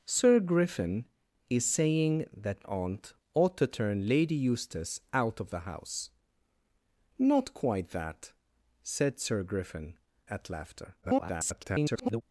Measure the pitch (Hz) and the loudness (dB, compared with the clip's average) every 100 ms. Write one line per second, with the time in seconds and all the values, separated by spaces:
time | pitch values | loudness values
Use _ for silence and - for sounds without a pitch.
0 | - - 247 240 175 170 175 - 87 101 | -4 4 6 6 6 2 2 0 -2 -2
1 | - _ _ _ _ 123 - - 156 160 | -6 _ _ _ _ 0 0 2 2 4
2 | 156 156 - - 101 98 - 98 90 98 | 2 0 -4 -6 -6 -6 -4 -2 -2 -4
3 | - _ _ 151 180 - 131 - 107 101 | -10 _ _ 2 2 4 0 0 -2 0
4 | 101 139 160 156 127 120 - - - - | 2 2 2 2 2 0 -4 -8 -8 -10
5 | _ 135 117 - 98 90 87 82 - - | _ 0 0 -2 -8 -8 -8 -12 -10 -12
6 | - _ _ _ _ _ _ _ _ _ | -12 _ _ _ _ _ _ _ _ _
7 | _ - 269 285 254 - 131 98 87 90 | _ 2 4 4 2 -2 0 0 -2 -6
8 | 80 - - _ _ _ _ _ - - | -6 -8 -18 _ _ _ _ _ -12 0
9 | 143 123 - 110 92 98 87 80 80 - | 0 0 -2 -2 0 -4 -4 -10 -10 -14
10 | _ _ _ 101 - 82 78 - - - | _ _ _ -10 -6 -8 -8 -14 -18 -12
11 | - 262 - 170 160 - - 180 147 - | -2 0 0 -4 -4 -6 -4 0 0 0
12 | - 208 _ | -2 -4 _